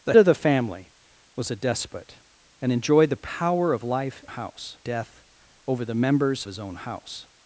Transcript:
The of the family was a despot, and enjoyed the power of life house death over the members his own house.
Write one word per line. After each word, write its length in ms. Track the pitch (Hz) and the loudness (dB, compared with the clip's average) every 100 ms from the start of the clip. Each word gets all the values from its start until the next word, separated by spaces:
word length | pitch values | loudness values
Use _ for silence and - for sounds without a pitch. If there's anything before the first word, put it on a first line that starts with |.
The 80 | - 226 | 8 8
of 80 | |
the 100 | 185 | 8
family 560 | 156 156 135 117 90 92 _ _ _ _ - | 6 4 2 0 -8 -16 _ _ _ _ -8
was 160 | 117 | -6
a 40 | 107 | -4
despot, 600 | 127 117 - 90 - - _ _ _ _ | -2 -4 -6 -14 -16 -20 _ _ _ _
and 120 | 127 | -2
enjoyed 380 | 120 120 151 156 | -2 4 4 4
the 60 | 147 | 0
power 560 | - - 170 175 175 | -6 -4 -2 0 0
of 120 | 120 | -2
life 400 | 120 127 135 - - | -2 -4 -4 -10 -16
house 520 | - 107 - - - | -12 -12 -12 -18 -12
death 400 | - 117 110 - _ _ _ _ - | -8 -8 -8 -16 _ _ _ _ -6
over 180 | 127 | -4
the 120 | 117 113 | -4 0
members 500 | 131 143 139 131 | 2 2 0 -2
his 140 | 101 95 | -8 -10
own 160 | 98 | -12
house. 520 | 85 123 101 - - - _ | -12 -12 -12 -14 -18 -20 _